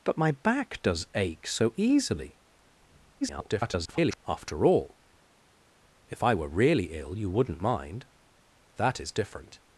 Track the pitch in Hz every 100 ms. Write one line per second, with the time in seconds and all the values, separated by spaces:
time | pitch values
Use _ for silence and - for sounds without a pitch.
0 | - 170 160 147 220 262 262 - 104 82
1 | - 113 92 80 - - 113 - 226 285
2 | - 80 - _ _ _ _ _ _ -
3 | - _ 277 71 - 104 117 90 80 -
4 | 151 - - 78 - 76 135 165 69 -
5 | _ _ _ _ _ _ _ _ _ _
6 | _ - 117 101 73 80 131 151 87 80
7 | 69 98 101 98 - 80 101 104 71 107
8 | - _ _ _ _ _ _ - 117 -
9 | - - 104 - - - _